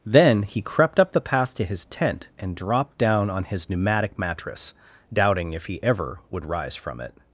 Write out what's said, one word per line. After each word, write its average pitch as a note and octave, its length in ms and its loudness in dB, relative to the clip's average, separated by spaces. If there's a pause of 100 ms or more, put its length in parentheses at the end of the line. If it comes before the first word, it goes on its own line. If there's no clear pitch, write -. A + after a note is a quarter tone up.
Then A#2 380 8
he G2+ 200 -4
crept - 360 2
up F#3+ 120 4
the E3 100 2
path B2+ 340 -2
to G#2+ 100 -2
his F2+ 200 -4
tent - 420 -4 (120)
and F#2 160 -6
dropped A#2 420 -4
down G#2+ 320 2
on F#2+ 140 -4
his F#2 260 -6
pneumatic G#2 480 0
mattress, - 560 -8 (380)
doubting G2 400 0
if E2 140 -10
he F#2 160 -8
ever F#2 380 -2 (100)
would D2+ 160 -8
rise D#2+ 300 -6
from B1 240 -10
it. A#1+ 140 -12 (200)